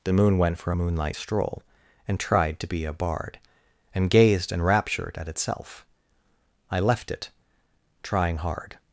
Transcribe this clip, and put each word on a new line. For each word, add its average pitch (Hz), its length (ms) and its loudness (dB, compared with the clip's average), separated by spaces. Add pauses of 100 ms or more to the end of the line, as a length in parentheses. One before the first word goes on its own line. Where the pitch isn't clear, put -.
The 92 100 0
moon 98 240 6
went 85 200 2
for - 140 -4
a 87 60 0
moonlight 85 440 -2
stroll, - 500 -4 (440)
And 98 120 -2
tried 80 400 0
to - 80 -8
be 82 180 -4
a 76 80 -6
bard, - 460 -6 (540)
And 92 160 2
gazed 110 420 6
enraptured 90 680 0
at 82 100 -8
itself: - 580 -8 (880)
I 92 80 0
left 113 320 0
it - 180 -10 (720)
trying 87 360 -2
hard. - 400 -8 (140)